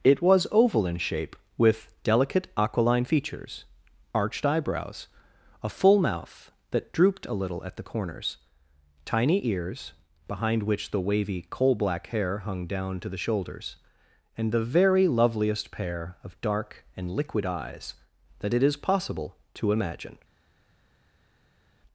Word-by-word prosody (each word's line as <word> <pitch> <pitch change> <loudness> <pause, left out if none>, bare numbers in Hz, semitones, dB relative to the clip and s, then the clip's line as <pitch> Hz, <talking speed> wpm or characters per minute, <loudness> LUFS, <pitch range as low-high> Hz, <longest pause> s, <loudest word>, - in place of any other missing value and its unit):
It 140 +4 +7
was 185 +1 +6
oval 215 - +5
in 85 0 -3
shape, 85 - -3 0.2
with 110 -1 +3
delicate 135 +12 +3
aquiline 120 +3 +3
features, 145 +3 -3 0.5
arched - - -1
eyebrows, - - -1 0.5
a - - -2
full 195 +2 +6
mouth, 90 - -3 0.2
that - - -2
drooped 190 +3 +4
a - - -6
little 95 -3 -4
at - - -9
the - - -8
corners, - - -5 0.7
tiny 140 - +2
ears, 90 -5 -4 0.3
behind 110 +2 -1
which 105 0 -2
the 100 - 0
wavy 100 -2 -1
coal 130 +5 +3
black 95 -6 -2
hair 100 -3 -2
hung 95 -3 -6
down 95 -1 -4
to - - -6
the 95 - -7
shoulders, 100 0 -4 0.6
and 110 -1 -2
the 115 -1 +2
very 185 +9 +5
loveliest 110 -4 +1
pair 85 0 -6
of 90 -3 -15
dark 105 -1 -3
and 90 -1 -6
liquid 105 -2 -2
eyes 90 -3 -6 0.4
that 105 - -3
it 120 +2 +3
is 140 0 +4
possible 175 - -2 0.2
to 105 - +1
imagine. 100 -6 -4
110 Hz, 140 wpm, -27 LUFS, 95-130 Hz, 0.7 s, It